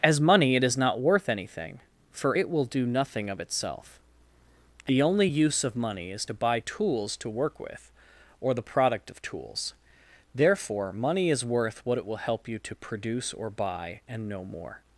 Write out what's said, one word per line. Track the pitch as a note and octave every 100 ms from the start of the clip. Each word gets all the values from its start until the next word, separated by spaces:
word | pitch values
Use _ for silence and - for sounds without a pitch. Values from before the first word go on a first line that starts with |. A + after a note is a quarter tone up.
As | D#3 D3+
money | D3+ G3 C3+
it | B2+
is | B2+ B2
not | C3 G#2
worth | C#3 G3 -
anything, | G#2 F#2 - D#2+ - _ _ _
for | - C#3
it | C#3+ F#3+
will | D#3+
do | B2 C3+ B2
nothing | B2 C#3 A2+ G2+
of | F#2+
itself. | - - F#2+ C#2 - - _ _ _ _ _ _ _ - -
The | C3
only | D3+ G3+
use | G3 D3 D#3 -
of | C3
money | A2 A2+ G2 F2
is | G2+
to | -
buy | A#2 A#2 A#2
tools | - - G#3 B2 G#2 -
to | A#2+
work | A2 D3+ -
with | - - - _ - - - _
or | C3
the | A#2+
product | - - C3 A2+ -
of | -
tools. | - E2 A1+ - - - _ _ - - _
Therefore | B2 D#3+ G3 - G#2 F#2+
money | G2 C3 F#3+ F3
is | C3
worth | A#2+ A#2+ A2+ -
what | B2 A#2+
it | G2
will | A2
help | - A2+ -
you | A2
to | -
produce | - - A2 A2+ A#2+ -
or | - G#2+
buy | G2+ G2 F2 F2 F2+ -
and | A#2 G#2+
no | G2+
more. | F#2+ F2 E2+ - _